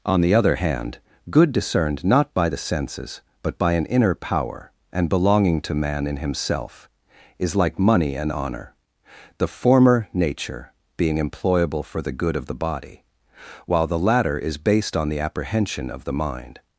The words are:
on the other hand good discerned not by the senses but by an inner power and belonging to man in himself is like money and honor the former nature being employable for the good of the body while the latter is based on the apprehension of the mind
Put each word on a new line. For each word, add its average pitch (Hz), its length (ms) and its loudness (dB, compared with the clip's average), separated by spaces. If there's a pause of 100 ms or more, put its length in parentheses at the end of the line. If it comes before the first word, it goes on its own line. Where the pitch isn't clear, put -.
on 92 180 0
the 87 120 4
other 98 220 4
hand 69 420 -4 (320)
good 147 220 4
discerned 78 520 -2
not 123 300 2
by 85 160 0
the 76 100 -4
senses 69 640 -6 (220)
but 80 160 -4
by 87 160 2
an 82 140 2
inner 117 280 2
power 60 560 -6 (220)
and 87 160 0
belonging 92 520 4
to - 120 -6
man 73 340 -2
in 73 100 -4
himself 71 720 -6 (480)
is 90 180 -4
like 87 220 0
money 92 380 2
and 76 160 -4
honor 67 420 -8 (680)
the 87 80 0
former 123 680 4
nature 69 580 -4 (240)
being 80 220 0
employable 78 680 0
for - 180 -8
the 71 120 -6
good 73 240 -2
of 69 80 -6
the 65 100 -8
body 71 480 -8 (600)
while 82 220 2
the 82 120 0
latter 95 380 2
is 76 180 -4
based 104 400 0
on 78 140 0
the 76 100 -4
apprehension 76 680 -4
of 65 160 -12
the 69 80 -4
mind 64 480 -6 (160)